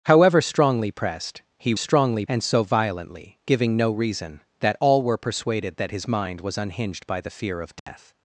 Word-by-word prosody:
However 165 +1 +8
strongly 130 -9 +2
pressed, - - -6
he 120 -2 -1
strongly, 120 -4 +2
and 120 -1 -2
so 120 0 +2
violently, 100 -6 -3
giving 120 -4 +2
no 115 -1 +2
reason, 100 -9 -5 0.2
that 105 -1 +2
all 135 -2 +5
were 115 -2 0
persuaded 110 -6 -4
that - - -5
his 100 +1 -7
mind 100 -6 -3
was 100 +1 -6
unhinged 100 -4 -6
by - - -4
the - - -10
fear 95 -5 -6
of 85 - -12
death. - - -18
110 Hz, 180 wpm, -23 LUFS, 100-125 Hz, 0.2 s, However